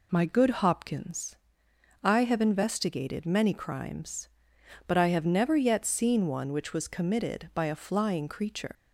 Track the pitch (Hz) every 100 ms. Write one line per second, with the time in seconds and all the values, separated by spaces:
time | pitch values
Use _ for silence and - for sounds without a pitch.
0 | _ 175 170 233 254 240 185 160 - 143
1 | - - - - _ _ _ _ _ _
2 | 190 220 240 226 220 196 214 - 175 123
3 | 131 - 165 196 214 - - 135 123 151
4 | 160 - - _ _ _ - - - 175
5 | 175 170 160 180 254 311 247 214 - -
6 | 233 240 175 131 135 147 - 160 - -
7 | 175 226 196 - 160 - 156 156 - 196
8 | 214 175 147 - 208 - - - _